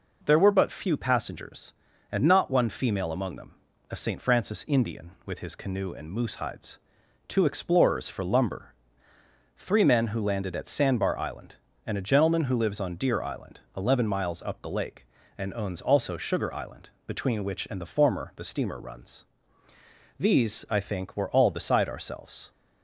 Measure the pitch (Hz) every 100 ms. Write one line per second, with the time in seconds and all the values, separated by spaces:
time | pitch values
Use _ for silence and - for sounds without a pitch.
0 | _ _ - 156 202 202 147 - 190 151
1 | 131 123 - 85 - - - _ _ _
2 | _ 104 139 190 - 127 120 - 127 101
3 | 85 82 95 64 50 _ _ _ _ -
4 | - 90 - 123 - - - 139 101 50
5 | 85 - - 92 85 - 98 95 95 64
6 | 78 104 117 - 69 50 - - _ _
7 | _ _ - - 87 - - 175 123 69
8 | - - 90 120 120 - - _ _ _
9 | _ _ _ _ _ _ - 214 170 120
10 | 117 110 101 98 92 80 - - 139 123
11 | 95 - 76 60 - - _ _ - 101
12 | 92 139 160 165 131 123 110 101 92 87
13 | 131 107 69 62 - - _ - 101 131
14 | 110 98 90 85 107 95 82 98 78 -
15 | _ _ _ - 98 117 101 87 - 139
16 | - 85 - 180 101 69 50 - - _
17 | - - 135 110 98 92 - 98 85 -
18 | 147 87 69 - - - 113 64 58 58
19 | - - _ _ _ _ _ - - -
20 | _ _ 190 160 113 - - 104 - 95
21 | 95 - 98 131 113 85 - 120 87 60
22 | - - - - - _ _ _